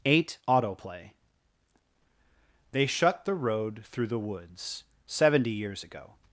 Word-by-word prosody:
Eight 155 +4 +4
Autoplay 95 -8 0 1.6
They 135 +1 +3
shut 170 +7 +2
the 195 - 0
road 110 - -3
through 120 +2 -4
the 120 +1 -3
woods 95 -5 -8 0.2
Seventy 150 -6 +4
years 105 -3 -6
ago. - - -17
115 Hz, 115 wpm, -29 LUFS, 105-140 Hz, 1.6 s, Eight